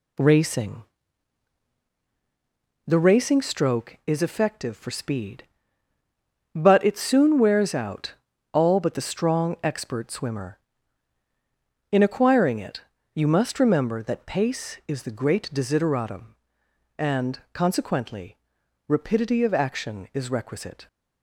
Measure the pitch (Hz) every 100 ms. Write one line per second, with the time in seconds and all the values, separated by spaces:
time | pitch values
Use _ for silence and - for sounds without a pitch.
0 | _ - 143 151 160 - 104 104 - _
1 | _ _ _ _ _ _ _ _ _ _
2 | _ _ _ _ _ _ _ _ - 165
3 | 175 220 - 277 - - 139 120 - -
4 | - 151 170 - 214 _ 120 110 - -
5 | - 139 101 120 _ _ _ _ _ _
6 | _ _ _ _ _ 165 170 190 208 202
7 | - 262 302 294 214 208 202 143 107 98
8 | - - _ _ _ 151 165 190 170 -
9 | - - 170 165 165 175 160 - - 120
10 | 113 - 127 107 92 - _ _ _ _
11 | _ _ _ _ _ _ _ _ _ 202
12 | 202 - 254 262 160 110 92 - _ _
13 | _ - 151 165 247 - 254 165 123 113
14 | 110 117 - 185 226 254 - - - 143
15 | - 107 135 190 - 139 120 151 160 135
16 | 110 98 110 _ _ _ _ _ _ -
17 | 147 135 127 131 _ - 180 240 - 151
18 | 113 104 90 _ _ _ _ _ - 143
19 | - 220 226 240 233 175 135 - - 104
20 | 92 139 123 123 - 107 95 - - _
21 | _ _